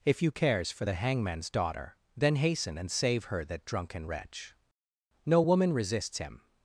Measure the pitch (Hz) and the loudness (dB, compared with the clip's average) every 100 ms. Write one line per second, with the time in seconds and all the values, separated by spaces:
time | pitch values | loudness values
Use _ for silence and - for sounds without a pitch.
0 | - 135 165 - 151 104 82 - 117 90 | 2 2 2 2 2 2 -2 -4 -4 0
1 | 123 131 98 82 - 113 85 - - _ | 0 0 0 -4 -4 -2 -2 -4 -10 _
2 | _ - 147 147 160 160 - 80 92 - | _ 0 2 4 2 0 -4 -6 -4 0
3 | 127 120 - 92 76 85 - 104 87 90 | 2 0 0 -6 -4 -8 -4 -4 -4 -8
4 | 78 80 - - - _ _ _ _ _ | -6 -8 -8 -16 -16 _ _ _ _ _
5 | _ _ - 165 165 180 180 139 98 113 | _ _ 2 4 6 4 4 2 0 -2
6 | - - 76 55 _ _ | -4 -8 -10 -12 _ _